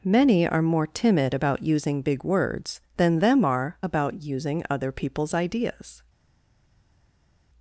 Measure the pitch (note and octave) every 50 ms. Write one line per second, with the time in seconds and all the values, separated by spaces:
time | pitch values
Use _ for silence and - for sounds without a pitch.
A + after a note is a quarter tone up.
0 | - F#3+ G3 B3 C#4+ C#4 G#3 E3+ E3+ - - D#3+ D#3+ D#3+ E3 D#3+ D#3 D#3 _ -
1 | - A#3 G3+ D#3 C3+ B2+ D3 C3+ D3+ C#3+ C3 - - D#3 D#3 D3 - D3+ C#3+ C#3
2 | C3+ D3+ C#3 B2+ - D#3 F#3 F#3+ C3+ - A2+ - - - - - _ _ _ -
3 | F3 E3+ E3+ D#3+ F3+ A3+ C4+ C#4 G3 C#3 B2+ B2+ B2+ D3 - _ - F3+ - D#3
4 | C#3+ C#3+ - G3+ D3 D3+ C3+ C3 D3+ C#3+ D3 E3+ - - C#3 C3 C3 C3+ C3+ -
5 | - C#3 - - D3+ D3+ - E3 F3 F3 A3 A#3 A#3+ - - _ - - - -
6 | _ _ _ _ _ _ _ _ _ _ _ _ _ _ _ _ _ _ _ _
7 | _ _ _ _ _ _ _ _ _ _ _ _